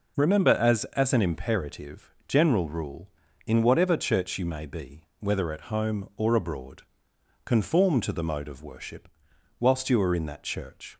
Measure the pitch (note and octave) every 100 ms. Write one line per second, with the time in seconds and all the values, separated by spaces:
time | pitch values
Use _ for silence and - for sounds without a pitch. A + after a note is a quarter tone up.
0 | _ - D#3 G3+ D3+ A2+ A#2 A#2 - -
1 | C3+ B2 F#2 E2 - G#2+ D2+ - D2 D#2
2 | - _ - C#3 E3 G#2+ D#2+ D#2+ D2+ C#2+
3 | G2 _ _ _ - A2+ A2+ C3+ F3+ D#3
4 | - G2+ F2+ - F2 D#2 D2+ E2 C2+ C#2+
5 | _ _ G2+ G2 E2+ D#2 - G#2+ A2 G#2
6 | F#2+ - A2 A#2 E2+ C#2+ C2 - _ _
7 | _ _ _ _ - A#2 F#2+ E3 F#3+ C#3
8 | - E2+ E2 D2 D2 C2+ D2 C2 - E2+
9 | _ _ _ _ _ _ B2 B2+ - A#2
10 | F#2 F2 D#2 D2 - - C#2 - -